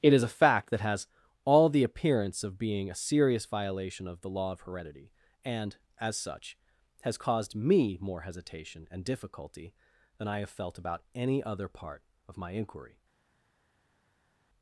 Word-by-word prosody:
It 150 Hz, -2 st, +9 dB
is 135 Hz, -3 st, +8 dB
a 120 Hz, -, -5 dB
fact 100 Hz, -, +7 dB
that 115 Hz, -2 st, 0 dB
has 105 Hz, -2 st, -1 dB, 0.4 s
all 150 Hz, +4 st, +9 dB
the 145 Hz, -3 st, +5 dB
appearance 120 Hz, -, +1 dB
of 100 Hz, -3 st, -7 dB
being 100 Hz, -3 st, -2 dB
a 90 Hz, -, -10 dB
serious 130 Hz, -3 st, +3 dB
violation 95 Hz, -2 st, -5 dB
of 90 Hz, 0 st, -12 dB
the 95 Hz, -, -9 dB
law 95 Hz, 0 st, -3 dB
of 95 Hz, -, -11 dB
heredity, 80 Hz, -7 st, -12 dB, 0.3 s
and, 110 Hz, -4 st, -5 dB, 0.2 s
as 110 Hz, -1 st, -2 dB
such, -, -, -8 dB, 0.4 s
has -, -, -3 dB
caused 110 Hz, -2 st, -1 dB
me 110 Hz, -, +4 dB
more 95 Hz, -3 st, -7 dB
hesitation 80 Hz, -3 st, -13 dB
and 90 Hz, +1 st, -11 dB
difficulty 130 Hz, 0 st, -8 dB, 0.4 s
than 110 Hz, -, -6 dB
I 105 Hz, 0 st, -3 dB
have 100 Hz, -, -7 dB
felt 90 Hz, -, -9 dB
about 85 Hz, -1 st, -7 dB
any 130 Hz, +2 st, 0 dB
other 100 Hz, -3 st, -6 dB
part -, -, -14 dB, 0.2 s
of -, -, -19 dB
my 90 Hz, 0 st, -9 dB
inquiry. 110 Hz, 0 st, -9 dB
100 Hz, 165 wpm, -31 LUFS, 90-115 Hz, 0.4 s, It